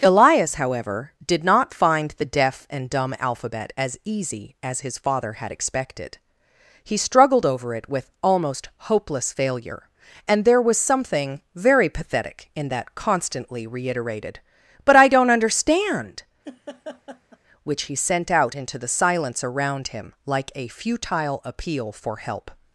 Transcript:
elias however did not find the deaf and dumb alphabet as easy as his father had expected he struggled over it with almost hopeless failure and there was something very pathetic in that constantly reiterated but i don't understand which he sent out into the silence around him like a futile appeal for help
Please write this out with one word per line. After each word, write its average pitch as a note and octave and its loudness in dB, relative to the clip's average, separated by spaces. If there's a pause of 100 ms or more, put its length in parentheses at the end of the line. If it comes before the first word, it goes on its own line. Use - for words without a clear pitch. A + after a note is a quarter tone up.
elias G#3 6
however B2 -4 (100)
did E3 0
not G3 4
find D#3 2
the - -6
deaf C3 0
and C3 -6
dumb C3 -2
alphabet A#2 -6
as C3 -6
easy D#3+ -8
as C3 -6
his B2 -8
father B2+ -2
had - -10
expected - -8 (680)
he G#3+ -4
struggled C4 4
over B2 -2
it A2+ -10
with C3+ -4 (140)
almost F3 0
hopeless F3+ -2
failure B2+ -4 (380)
and G#3 2
there A#3+ 6
was A3+ 2
something D3 -2 (120)
very A3 4
pathetic - -6
in C#3+ -4
that B2 -6
constantly B2+ -4
reiterated A#2 -6 (460)
but C#4 8
i C4+ 10
don't B3+ 4
understand A#3 0 (1400)
which D3 -4
he C#3+ -10
sent F3 -2
out C#3+ 2
into C3+ -10
the A#2+ -8
silence E3+ -2
around C3+ -4
him G2+ -12 (140)
like C3+ -4
a B2+ -8
futile D#3+ -6
appeal B2+ -8
for G#2+ -8
help - -10 (240)